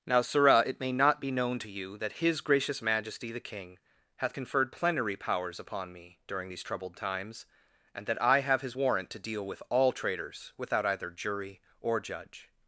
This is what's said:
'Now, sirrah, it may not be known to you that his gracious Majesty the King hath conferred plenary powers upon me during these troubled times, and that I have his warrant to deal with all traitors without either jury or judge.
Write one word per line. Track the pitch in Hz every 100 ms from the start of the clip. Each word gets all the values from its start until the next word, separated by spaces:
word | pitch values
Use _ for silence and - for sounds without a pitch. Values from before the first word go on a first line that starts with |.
'Now, | - 123
sirrah, | 120 147 143 120
it | 117 131
may | 131
not | 127 143 147
be | 139
known | 127 123 123
to | 110
you | 98 95 104
that | 107 -
his | 170 156
gracious | - 139 135 135
Majesty | 113 110 107 - 120
the | 113
King | - 104 90 92 _ _ _
hath | _ 127
conferred | - 123 143 127
plenary | - 170 160 110 98
powers | - 92 90 87
upon | 98 101 92
me | 90 87 _ -
during | 98 92
these | 92
troubled | - 92 92 90
times, | 101 95 104 113 - _ _ _ _
and | -
that | 104 92
I | 120 135
have | 139 131
his | 131
warrant | 127 135 101 92
to | 107
deal | 110 107 98
with | 90 -
all | 123 131
traitors | - 107 90 78 - - -
without | 123 113 101
either | 98 90
jury | 87 107 101 98 95 _ _
or | 117 113
judge. | - 85 85 - - _